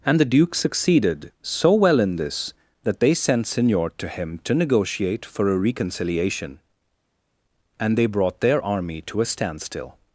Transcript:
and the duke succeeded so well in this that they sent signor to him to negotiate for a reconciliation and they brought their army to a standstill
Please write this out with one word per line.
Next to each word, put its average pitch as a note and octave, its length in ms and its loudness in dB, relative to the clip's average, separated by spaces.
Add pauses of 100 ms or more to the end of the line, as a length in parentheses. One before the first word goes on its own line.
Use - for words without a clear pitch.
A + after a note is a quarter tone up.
and D3+ 140 4
the D3+ 60 6
duke C3+ 300 4
succeeded F#2 760 0 (100)
so - 320 2
well F#3 260 4
in G2 160 0
this - 380 -6 (300)
that G#2 160 -2
they C#3 140 4
sent A#2+ 320 0
signor G2+ 540 0
to - 80 -6
him E2 360 -8
to - 120 0
negotiate A2+ 680 0
for - 260 -2
a F#2+ 80 2
reconciliation F2+ 1000 -4 (1200)
and A2 180 0
they A#2 80 4
brought G2+ 340 -2
their C3 240 2
army F2 380 -4
to G#2 200 -4
a A#2 40 0
standstill - 720 -8 (160)